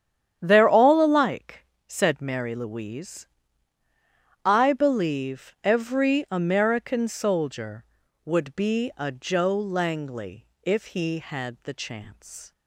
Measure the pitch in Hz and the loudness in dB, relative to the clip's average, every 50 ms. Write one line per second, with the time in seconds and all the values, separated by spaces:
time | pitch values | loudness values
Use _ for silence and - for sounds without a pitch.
0 | _ _ _ _ _ _ _ _ 175 170 202 214 220 - - 220 240 277 311 320 | _ _ _ _ _ _ _ _ 2 6 6 8 8 8 6 6 8 8 6 6
1 | 311 302 302 294 285 202 - - _ - - - _ _ _ _ _ _ - - | 4 4 4 4 2 2 -2 -8 _ -20 -20 -20 _ _ _ _ _ _ -4 0
2 | 202 170 143 _ 143 135 131 131 123 117 117 120 123 107 110 117 110 104 113 135 | 0 0 0 _ -6 -6 -4 -4 -4 -6 -6 -6 -8 -8 -8 -8 -10 -8 -10 -12
3 | 185 - - - - _ _ _ _ _ _ _ _ _ _ _ _ _ _ _ | -14 -14 -18 -20 -20 _ _ _ _ _ _ _ _ _ _ _ _ _ _ _
4 | _ _ _ _ _ _ _ _ _ 190 202 226 254 277 285 247 294 285 262 226 | _ _ _ _ _ _ _ _ _ 2 4 4 4 2 4 4 2 2 2 2
5 | 175 160 147 139 131 131 131 127 - - _ _ - 196 220 233 226 233 254 269 | 0 0 -2 -2 -4 -6 -8 -10 -16 -20 _ _ 2 2 2 2 0 -4 -2 0
6 | 269 269 277 285 285 _ 190 180 175 170 185 202 214 220 233 240 _ - 269 233 | 2 2 2 0 -2 _ -4 -2 0 0 2 2 2 2 0 -2 _ -4 -4 -4
7 | 233 220 - - - 208 190 170 156 139 - - 113 107 104 113 _ _ _ _ | -4 -4 -6 -4 -2 0 0 0 -2 -4 -6 -10 -12 -12 -12 -16 _ _ _ _
8 | _ _ _ _ _ 151 165 170 147 139 _ - 202 214 220 226 233 254 - - | _ _ _ _ _ -2 -2 -2 -2 -2 _ -4 -2 -2 -2 -2 -4 -6 -6 -8
9 | 143 143 131 127 - - 185 175 175 190 196 208 214 196 180 185 175 170 160 156 | -8 -8 -8 -10 -6 -2 -2 0 0 0 0 -2 -4 -4 -4 -2 -2 -2 -4 -6
10 | 147 135 123 117 104 95 90 107 _ _ _ _ _ 175 196 220 - - - 190 | -8 -8 -10 -10 -10 -10 -14 -16 _ _ _ _ _ -2 -2 -2 -2 -6 -6 -4
11 | 165 165 165 160 - - 160 135 127 123 117 _ _ - 135 - - - 120 107 | -4 -4 -4 -6 -8 -10 -8 -8 -8 -8 -10 _ _ -12 -10 -10 -10 -12 -12 -14
12 | 104 107 104 _ - - - - - - _ _ _ | -14 -16 -20 _ -20 -20 -20 -20 -20 -20 _ _ _